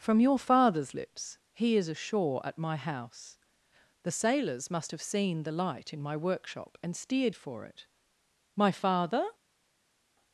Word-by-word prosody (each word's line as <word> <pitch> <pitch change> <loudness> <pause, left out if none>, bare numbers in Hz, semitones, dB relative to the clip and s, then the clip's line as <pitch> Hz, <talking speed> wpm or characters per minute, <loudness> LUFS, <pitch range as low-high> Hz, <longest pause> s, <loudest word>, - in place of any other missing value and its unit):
"From 220 0 +5
your 265 +2 +6
father's 235 - +5
lips. - - -8 0.2
He 230 +2 +2
is 195 -6 +3
ashore 155 - -1
at - - -6
my 160 -1 -3
house. 130 -7 -8 0.7
The 175 - -3
sailors 225 - +1
must 170 -1 -4
have 165 - -9
seen 185 -7 -1
the 160 - -5
light 180 +1 -3
in 155 -2 -9
my 150 +1 -4
workshop 180 +1 -4
and 170 +1 -5
steered 260 0 0
for - - -12
it." - - -19 0.7
"My 205 -2 +5
father?" 190 - +1
175 Hz, 150 wpm, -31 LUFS, 155-225 Hz, 0.7 s, your